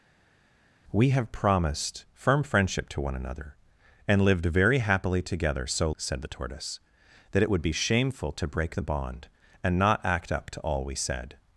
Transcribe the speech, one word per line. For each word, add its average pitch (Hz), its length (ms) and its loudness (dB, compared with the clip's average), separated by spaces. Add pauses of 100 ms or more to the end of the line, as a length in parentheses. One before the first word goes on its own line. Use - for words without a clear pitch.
(920)
"We 139 160 6
have 131 240 0
promised 87 800 0
firm 143 320 2
friendship - 440 0
to - 120 -6
one 67 160 -4
another 65 400 -8 (500)
and 101 140 4
lived 95 240 4
very 95 340 4
happily 95 420 0
together 73 460 -4
so," 80 300 0
said - 240 -6
the 71 60 -10
tortoise, - 540 -10 (500)
"that 98 100 2
it - 80 4
would 90 140 0
be 82 80 2
shameful 117 640 -2
to - 140 -6
break 80 300 -4
the 95 60 -4
bond 67 480 -6 (340)
and 90 160 2
not 104 260 2
act 87 280 -2
up 73 180 -6
to - 100 -10
all 71 220 -2
we 67 120 -6
said. 64 420 -6 (200)